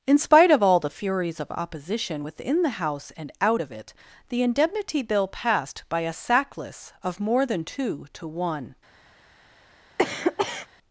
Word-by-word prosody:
In 280 +1 +8
spite 310 +4 +8
of 295 -9 +6
all 185 -2 +7
the 145 - -4
furies 180 -1 -3
of 150 - -7
opposition 170 0 -5
within 250 - -2
the 275 - -1
House 150 -4 -4
and 155 -3 -11
out 220 0 +3
of 140 -6 -6
it, 110 0 -14 0.3
the 245 0 -1
Indemnity 305 - +1
Bill 205 -4 0
passed 200 - -2
by 165 +1 -1
a 165 0 -3
sackless 250 +10 -1
of 180 +1 -5
more 240 +6 +2
than 185 -10 -3
two 230 - -5
to 165 - -11
one. 160 -5 -5
190 Hz, 155 wpm, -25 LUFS, 160-250 Hz, 0.3 s, In